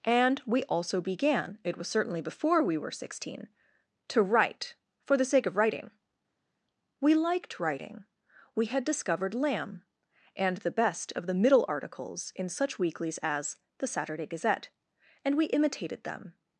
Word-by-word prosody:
And 250 +4 +4
we 250 +3 +2
also 175 +2 -1
began, 205 +2 0
it 175 0 -3
was 170 - -7
certainly 195 -6 0
before 320 - +2
we 160 - +1
were 150 - -6
sixteen, - - -9 0.6
to 230 - +4
write, 235 - +2 0.3
for 280 - +5
the 260 -1 +3
sake 265 -1 +4
of - - -2
writing. 215 +1 +1 1.1
We 300 +3 +6
liked 340 - 0
writing. 170 +7 -4 0.5
We 225 0 +1
had 260 +2 -1
discovered 195 - -1
Lamb 240 -9 -2 0.5
and 185 -1 0
the 175 -4 -2
best 220 -5 0
of 175 - -5
the 185 - -1
middle 255 +8 +6
articles - - -6
in 185 -1 -4
such 275 +9 -2
weeklies 165 -2 -2
as 145 -2 -2 0.2
the 265 - -2
SATURDAY 160 - -4
GAZETTE, 170 +6 -1 0.6
and 280 +1 +2
we 320 0 +4
imitated 295 -2 -1
them. - - -9
220 Hz, 155 wpm, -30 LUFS, 175-275 Hz, 1.1 s, We